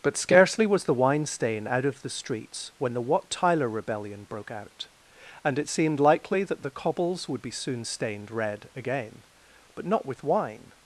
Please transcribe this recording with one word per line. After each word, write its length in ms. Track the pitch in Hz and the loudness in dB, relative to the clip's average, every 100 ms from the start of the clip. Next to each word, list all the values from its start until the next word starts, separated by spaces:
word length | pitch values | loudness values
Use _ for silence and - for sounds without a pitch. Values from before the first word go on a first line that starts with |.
But 140 | 143 - | 0 -2
scarcely 480 | - 180 185 - | 6 8 8 4
was 200 | 220 196 | 2 2
the 80 | - | 2
wine 320 | 123 127 147 | 4 4 4
stain 420 | 151 - 120 107 107 | 0 -2 -2 -2 -2
out 180 | 127 | 0
of 160 | 139 131 | 0 -4
the 80 | 127 | -10
streets 640 | - - 113 - - - _ | -10 -6 -6 -6 -14 -14 _
when 140 | 127 | -2
the 80 | 120 | -2
Wat 280 | 120 185 - | 0 0 0
Tyler 400 | - 180 165 123 | 0 2 4 0
rebellion 540 | 110 98 107 104 101 | -2 -4 -6 -6 -12
broke 260 | 104 110 104 | -12 -12 -10
out, 380 | 110 101 - - _ _ - - - | -14 -14 -16 -18 _ _ -20 -20 -4
and 160 | 151 139 | -2 -2
it 100 | 147 | -2
seemed 300 | - 160 147 | 0 0 4
likely 440 | 147 160 - 190 | 6 4 2 -4
that 200 | 196 - | -2 -6
the 80 | 147 | -8
cobbles 580 | - 170 156 175 180 - | -4 -4 -2 -2 -4 -6
would 120 | 127 | -8
be 100 | 123 | -8
soon 340 | - - 123 | -8 -8 -6
stained 460 | 113 - 120 104 104 | -8 -6 -6 -6 -8
red 360 | 110 107 104 - | -4 -4 -4 -12
again, 440 | 135 123 135 110 - - _ - - - | -10 -6 -4 -6 -16 -20 _ -20 -20 -18
but 100 | - | -10
not 200 | 165 220 | -2 -2
with 180 | 135 127 | -2 -6
wine. 500 | 139 196 139 107 - - | 0 0 0 -10 -20 -20